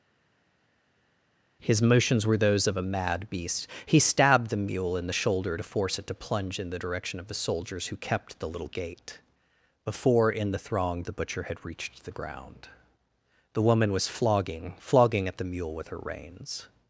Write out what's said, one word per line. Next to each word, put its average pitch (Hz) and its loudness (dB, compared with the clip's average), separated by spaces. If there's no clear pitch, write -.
His 113 4
motions 117 4
were 110 2
those 101 4
of 98 0
a 95 -2
mad 95 -2
beast; 87 -6
he 156 6
stabbed 135 4
the 107 -2
mule 92 -2
in 87 -2
the 90 -4
shoulder 92 0
to 85 -6
force - -2
it 101 -12
to 101 -6
plunge 98 -4
in 92 -6
the 87 -6
direction 90 -6
of 90 -12
the - -6
soldiers 85 -4
who 98 -8
kept - -4
the 82 -6
little 82 -8
gate, - -10
before 113 4
in 104 -2
the 95 -2
throng 90 -2
the 82 -8
butcher 85 -6
had - -10
reached - -12
the - -12
ground. 67 -12
The 110 2
woman 113 6
was 95 0
flogging 92 0
flogging 113 4
at 90 -8
the 92 -4
mule 90 -4
with 80 -8
her 85 -10
reins. 80 -12